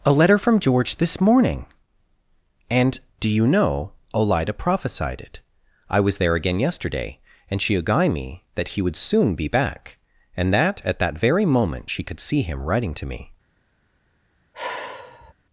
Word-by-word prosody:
"A 145 Hz, -, +5 dB
letter 175 Hz, +8 st, +6 dB
from 225 Hz, 0 st, +3 dB
George 125 Hz, -7 st, +3 dB
this 170 Hz, +2 st, +3 dB
morning! 235 Hz, +6 st, +3 dB, 1.0 s
And, 125 Hz, +1 st, +2 dB, 0.2 s
do 110 Hz, -, 0 dB
you 110 Hz, +1 st, +2 dB
know, 85 Hz, -, +1 dB, 0.2 s
Olida 105 Hz, -2 st, 0 dB
prophesied 175 Hz, -, -2 dB
it? -, -, -19 dB, 0.5 s
I 100 Hz, -, +2 dB
was 100 Hz, -1 st, +1 dB
there 85 Hz, -3 st, +1 dB
again 90 Hz, +3 st, -1 dB
yesterday; 150 Hz, +8 st, -3 dB, 0.3 s
and 100 Hz, 0 st, -3 dB
she 100 Hz, -2 st, +2 dB
agai 80 Hz, -, +1 dB
me 65 Hz, -2 st, -8 dB
that -, -, -4 dB
he 100 Hz, -, -4 dB
would 90 Hz, -4 st, -3 dB
soon 210 Hz, -, +2 dB
be 75 Hz, -, -4 dB
back, -, -, -3 dB, 0.4 s
and 90 Hz, +1 st, -1 dB
that -, -, +1 dB
at -, -, -3 dB
that 75 Hz, -, -2 dB
very 150 Hz, -, +2 dB
moment 115 Hz, -, 0 dB
she -, -, -4 dB
could -, -, -9 dB
see 145 Hz, -1 st, +5 dB
him 75 Hz, -, -8 dB
writing 110 Hz, -, -2 dB
to -, -, -7 dB
me. -, -, -12 dB
110 Hz, 160 wpm, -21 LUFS, -, 1.0 s, letter